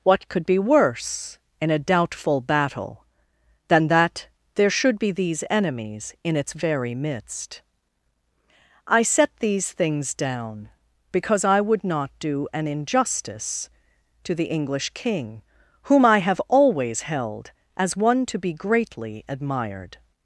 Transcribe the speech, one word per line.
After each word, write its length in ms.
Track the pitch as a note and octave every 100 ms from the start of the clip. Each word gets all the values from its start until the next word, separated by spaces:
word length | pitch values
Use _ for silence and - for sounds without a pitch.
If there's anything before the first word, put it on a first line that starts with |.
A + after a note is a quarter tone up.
What 240 | F#3 F#3+ -
could 160 | F#3
be 120 | D#3+ F#3+
worse 800 | G3+ D4+ D#3+ A#2 - - - - _ _
in 80 | D#3+
a 100 | D3+
doubtful 640 | C#3 F3+ E3+ - - C#3
battle 640 | B2 D3 C#3+ - F#2+ G#2+ _ _ _ _ _ _ _
than 200 | D#3+ D#3+
that 400 | E3 E3+ - - _ _
there 160 | - G3+
should 260 | - C4+ G#3
be 140 | G#3+
these 320 | F3+ F3+ D#3 -
enemies 680 | G#3+ F#3 B2 G#2+ G#2+ - _
in 120 | E3+
its 180 | D#3 C#3
very 420 | D#3 E3+ D3 A#2+
midst? 680 | A#2+ D3+ A#2+ - - - - _ _ _ _ _ _ _ _ _ _ _ _ -
I 160 | A3+
set 260 | A3+ - D4 _
these 320 | A3 G3 -
things 440 | - E3 D3 C3+
down 540 | - C#3 B2 A2+ G#2+ G#2+ _ _ _ _
because 340 | F#3 - G3+
I 160 | G3 G3
would 220 | G#3 A3
not 260 | F#3+ D#3 C#3 _
do 280 | D#3 C#3+ C#3+
an 160 | D#3 D#3
injustice 1000 | D3 C#3+ B3+ B3 - - G#2+ - - - _ _ _ _ _
to 100 | -
the 120 | E3
English 440 | E3 D#3+ C#3 C#3 -
King, 520 | - B3 F#3+ A2 A2 _ _ _ _
whom 200 | - C#4
I 140 | A#3+ G#3+
have 240 | F3+ F#3+ -
always 540 | B3+ C#4 D#3+ B2 A2+
held 500 | - D3+ A#2 G#2+ - _ _ -
as 200 | F#3 F#3+
one 280 | A3 B3+ B3+
to 120 | G3+
be 140 | F3+
greatly 680 | D#3 G3 A#3 A3+ - A2 G#2+ -
admired. 680 | C3+ C#3 C3 A2 G2 F#2 - _ _